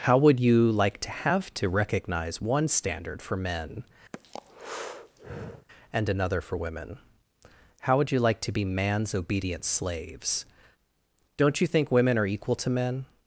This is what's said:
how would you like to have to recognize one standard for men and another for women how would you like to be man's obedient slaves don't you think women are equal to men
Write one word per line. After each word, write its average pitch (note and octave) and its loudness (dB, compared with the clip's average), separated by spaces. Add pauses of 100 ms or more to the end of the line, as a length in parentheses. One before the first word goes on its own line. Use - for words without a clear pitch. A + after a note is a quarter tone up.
how B2 6
would C#3+ 6
you A#2 6
like G2+ 2
to - -8
have - -2
to G2+ 0
recognize F2 -2
one C#3+ 0
standard F2 -4
for - -4
men F2 -4 (2000)
and G#2+ 0
another F#2 0
for - -6
women E2 -8 (840)
how C3 2
would C#3+ 0
you B2+ 2
like A2+ 2
to A2 -4
be G#2 0
man's G2+ 0
obedient F2+ -2
slaves - -4 (920)
don't C#3+ 2
you F#3 4
think D3+ 2
women B2 4
are G#2+ 2
equal G#2+ -2
to - -2
men B2+ -2 (220)